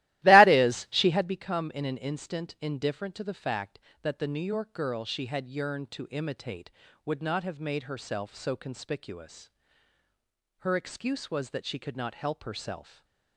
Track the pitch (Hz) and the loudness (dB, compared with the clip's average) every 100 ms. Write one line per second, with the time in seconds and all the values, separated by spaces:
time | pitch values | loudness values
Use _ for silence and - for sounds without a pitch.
0 | _ _ 180 196 202 139 123 123 - - | _ _ 12 12 12 10 6 2 -4 2
1 | 185 170 180 190 - 170 160 143 139 127 | 2 2 -2 -6 -4 -6 -4 -6 -6 -6
2 | 135 147 - 170 170 - 151 143 143 143 | -6 -8 -8 -8 -8 -8 -8 -2 -4 -4
3 | 196 180 202 185 139 110 101 - - _ | -10 -8 -10 -6 -4 -4 -6 -16 -20 _
4 | 156 139 143 147 180 214 214 - 143 117 | -8 -4 -4 -4 -4 -6 -6 -6 -4 -4
5 | 113 - 123 143 127 139 143 143 139 - | -6 -8 -6 -6 -6 -6 -6 -6 -10 -12
6 | 135 139 156 131 131 90 - _ - _ | -10 -8 -8 -8 -10 -12 -14 _ -20 _
7 | - 147 156 175 185 147 156 147 131 131 | -8 -6 -4 -4 -6 -8 -6 -6 -8 -12
8 | - 104 101 - - 127 135 123 - 151 | -8 -8 -8 -8 -6 -6 -8 -12 -8 -10
9 | - 87 78 - - _ _ _ _ _ | -8 -16 -16 -20 -20 _ _ _ _ _
10 | _ _ _ _ _ _ 185 185 - - | _ _ _ _ _ _ -2 -2 -4 -8
11 | 247 269 - 151 131 139 - 135 - 127 | -6 -6 -6 -6 -6 -8 -8 -10 -10 -8
12 | 120 - 147 156 - 104 - 85 - - | -8 -6 -8 -6 -10 -10 -10 -12 -14 -20
13 | _ _ _ | _ _ _